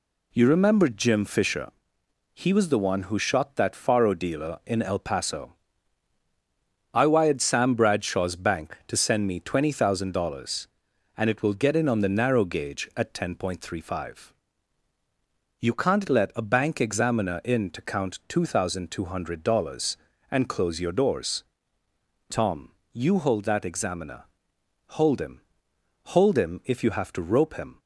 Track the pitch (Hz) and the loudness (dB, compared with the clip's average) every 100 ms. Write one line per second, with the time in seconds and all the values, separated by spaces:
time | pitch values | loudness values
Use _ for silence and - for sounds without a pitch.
0 | _ _ _ 120 120 165 202 220 160 104 | _ _ _ 2 4 6 4 4 2 2
1 | 120 107 98 - 98 - 64 _ _ _ | 2 2 2 0 0 -2 -8 _ _ _
2 | _ _ _ - 170 196 180 123 98 95 | _ _ _ -4 0 2 2 2 2 -2
3 | 92 104 - 131 - - 98 - - 123 | -2 -4 0 -2 -2 0 -2 0 0 4
4 | 110 85 90 78 78 82 - 113 95 98 | 4 2 -4 -4 -8 -10 -4 -2 0 -4
5 | - 95 - 76 64 _ _ _ _ _ | -2 -4 -2 -8 -12 _ _ _ _ _
6 | _ _ _ _ _ _ _ _ _ 117 | _ _ _ _ _ _ _ _ _ 2
7 | 147 156 160 135 - 123 123 117 110 104 | 4 6 4 2 0 2 2 4 4 4
8 | - - 90 87 101 87 76 - - 110 | 0 0 0 0 0 0 -6 -18 -6 -4
9 | - 110 101 87 - 139 151 139 101 95 | 0 0 0 -4 -2 0 0 0 0 0
10 | 95 90 85 67 62 - - _ _ _ | -2 -2 -4 -6 -10 -10 -12 _ _ _
11 | _ - 110 107 107 101 139 156 156 110 | _ -2 -2 2 -2 2 2 2 2 2
12 | 98 101 127 127 92 82 71 71 - - | 2 2 2 2 0 -2 -6 -10 -10 -6
13 | 113 - 90 87 95 90 - 85 - 85 | -6 -4 -8 -6 -8 -8 -10 -10 -6 -8
14 | 64 - - _ _ _ _ _ _ _ | -8 -14 -20 _ _ _ _ _ _ _
15 | _ _ _ _ _ _ 117 - 180 202 | _ _ _ _ _ _ -2 0 0 0
16 | 196 123 98 - 107 123 147 - 117 104 | 2 2 2 -2 0 0 0 -2 -2 0
17 | 120 117 95 87 110 123 95 - - 104 | 0 0 -2 -4 -2 -2 -2 -8 -8 -4
18 | 95 - _ 175 170 110 90 92 85 - | -6 -8 _ -2 0 0 0 -4 -8 -8
19 | 87 92 85 82 113 113 78 64 - - | -6 -6 -6 -4 0 0 0 -6 -8 -8
20 | _ _ _ 135 123 - 87 80 87 95 | _ _ _ -4 -2 -2 -2 -2 -4 0
21 | 135 71 62 - _ _ _ _ _ _ | -2 -2 -6 -8 _ _ _ _ _ _
22 | _ _ _ - 107 76 - _ _ 120 | _ _ _ 0 0 -2 -12 _ _ -2
23 | 139 196 143 107 104 104 92 82 101 87 | 0 2 2 0 0 -2 -2 -6 -6 -6
24 | 76 62 - _ _ _ _ _ _ - | -10 -16 -20 _ _ _ _ _ _ 0
25 | 156 127 73 65 _ _ _ _ _ _ | 2 2 -6 -12 _ _ _ _ _ _
26 | - 175 202 143 82 90 - 123 117 101 | 0 4 6 4 0 -4 -6 -2 0 -2
27 | 92 - 85 120 156 - 135 - | -6 -6 0 2 2 -4 -14 -16